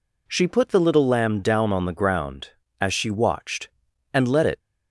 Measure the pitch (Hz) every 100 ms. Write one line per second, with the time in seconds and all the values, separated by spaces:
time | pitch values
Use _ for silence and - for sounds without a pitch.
0 | _ _ _ - 180 233 254 202 165 151
1 | 131 123 113 107 104 110 110 95 90 85
2 | 98 90 71 67 - _ _ _ 98 -
3 | 113 101 113 76 - - - _ _ _
4 | _ 139 123 143 160 - _ _ _